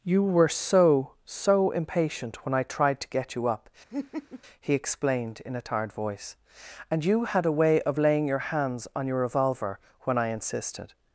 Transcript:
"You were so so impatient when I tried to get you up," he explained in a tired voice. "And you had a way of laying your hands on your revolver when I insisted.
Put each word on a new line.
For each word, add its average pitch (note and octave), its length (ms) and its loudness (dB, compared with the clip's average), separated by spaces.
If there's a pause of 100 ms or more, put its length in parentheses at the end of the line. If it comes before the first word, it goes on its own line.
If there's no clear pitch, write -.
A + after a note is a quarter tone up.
"You F#3+ 200 2
were E3+ 260 4
so D#3 640 4 (120)
so G3 480 2
impatient D#3 720 -4
when C3 80 -2
I C3 80 0
tried C#3+ 380 0
to - 80 -10
get - 260 -4
you A#2+ 140 -2
up," A2 200 -4 (920)
he - 140 -2
explained B2+ 680 -4
in B2+ 140 -10
a A#2+ 60 -6
tired A2 320 -4
voice. G#2 420 -6 (540)
"And D#3+ 160 -2
you A3+ 200 2
had F3+ 200 0
a D#3+ 60 2
way D#3+ 300 4
of C#3+ 180 -2
laying D3+ 280 4
your C3+ 300 -2
hands B2+ 400 -2
on C#3 100 -4
your C3 140 -2
revolver B2 600 -2 (240)
when B2 140 0
I A#2 100 2
insisted. A2+ 640 -6 (200)